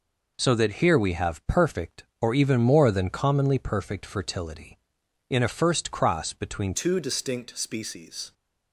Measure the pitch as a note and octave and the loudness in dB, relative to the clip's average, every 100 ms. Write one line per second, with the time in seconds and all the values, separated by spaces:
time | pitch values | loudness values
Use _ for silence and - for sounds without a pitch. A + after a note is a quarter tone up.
0 | _ _ _ - C3+ A2+ A2 - E3+ D#3 | _ _ _ -4 0 2 2 2 2 4
1 | G2 E2 E2+ E2 - - E3 - D#2+ - | 2 0 -4 -2 0 2 2 0 -10 -14
2 | _ _ C#3+ C3+ C#3 B2+ A#2 D3+ C3 G2 | _ _ 0 2 4 4 6 6 6 4
3 | F#2 - C#3 C#3+ C#3 C3+ - G#2 - G2 | -2 0 0 2 2 0 -2 -4 -4 -10
4 | - G#2 - G2 E2 D#2+ D#2 - _ _ | -8 -8 -6 -8 -8 -12 -18 -20 _ _
5 | _ _ _ B2+ A#2+ - E3 D#3+ - - | _ _ _ -2 0 0 0 0 -6 0
6 | B2 E2 - - G2+ - G2 F2 E3+ F#3 | 0 0 -6 -8 -10 -4 -4 -2 -2 -2
7 | C#3+ - - B2 A#2 - - A#2 G#2+ F2 | -4 -6 -6 -8 -8 -12 -8 -8 -10 -14
8 | E2 - - _ _ _ _ | -16 -14 -14 _ _ _ _